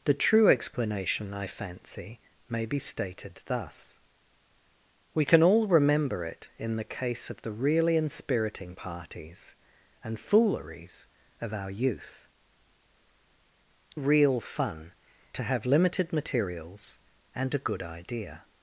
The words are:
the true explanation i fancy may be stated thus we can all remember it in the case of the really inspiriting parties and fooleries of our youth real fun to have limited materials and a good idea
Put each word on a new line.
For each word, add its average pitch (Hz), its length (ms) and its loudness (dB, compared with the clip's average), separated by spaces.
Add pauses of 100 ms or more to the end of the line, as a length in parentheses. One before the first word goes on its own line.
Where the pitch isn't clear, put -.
the 143 100 4
true 220 340 6
explanation 107 800 0
i 101 140 -4
fancy 95 760 -10 (280)
may 117 160 -2
be 139 140 -2
stated 95 680 -6
thus - 540 -6 (1120)
we 156 120 2
can 160 180 8
all 214 240 6
remember 147 580 4
it - 320 -10
in 113 180 -2
the 110 80 -2
case - 460 -4
of - 140 -10
the 110 80 -6
really 160 460 2
inspiriting 110 800 -2
parties 87 840 -10 (460)
and 113 160 -4
fooleries 85 880 0 (340)
of 110 100 -4
our 98 200 -4
youth 104 560 -4 (1700)
real 143 460 4
fun 85 540 -6 (380)
to - 120 -6
have 117 220 -2
limited 170 480 2
materials 92 840 -4 (360)
and 127 200 -2
a 135 100 -4
good 101 160 -4
idea 87 640 -8 (200)